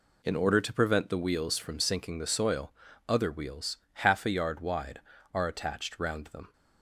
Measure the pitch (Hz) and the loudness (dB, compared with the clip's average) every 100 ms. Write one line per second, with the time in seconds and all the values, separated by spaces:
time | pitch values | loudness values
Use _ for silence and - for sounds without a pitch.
0 | _ _ - 80 95 104 - - 110 104 | _ _ -2 2 6 4 4 0 4 4
1 | - 92 90 85 80 - - 80 - 92 | 2 -2 2 0 0 -4 -6 -4 -2 -2
2 | - 82 78 - 110 76 71 _ - - | -4 -6 -4 0 0 0 -4 _ -20 -20
3 | - 113 98 78 69 69 - - _ - | -2 0 0 -2 -8 -6 -8 -8 _ 4
4 | 101 98 113 92 82 80 82 87 69 - | 4 4 2 0 0 -2 -2 -4 -4 -14
5 | _ - - 92 87 - - 73 - - | _ -20 -6 -2 -2 -2 -6 -4 -10 -4
6 | 85 78 76 78 - _ _ _ | -4 -4 -8 -14 -16 _ _ _